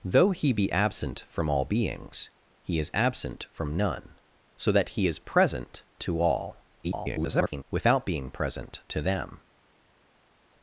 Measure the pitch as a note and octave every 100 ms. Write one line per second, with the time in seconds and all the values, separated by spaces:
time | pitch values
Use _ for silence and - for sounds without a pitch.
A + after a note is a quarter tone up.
0 | F#2+ A#2+ G3 F#3 D3 G#2+ G2 F#2 G2+ -
1 | C#2 C#2 - - D#2 C#2+ C#2+ A2+ F2+ A1+
2 | - - - _ _ _ - D#2+ D2+ -
3 | B2 A#2 C2+ - - - D2+ D#2+ G2+ B1+
4 | - - _ _ _ - - G2 F#2 -
5 | F#2 D#2 - - E2+ C2+ - - - _
6 | - E2 E2+ A#1 G2 - _ _ E3+ -
7 | F2+ G#1+ D#2 F2 - D3 - F2 A2+ C3
8 | - D#2 C2 - C#2+ C2 G#1+ - _ -
9 | D#2 F#2+ - - _ _ _ _ _ _
10 | _ _ _ _ _ _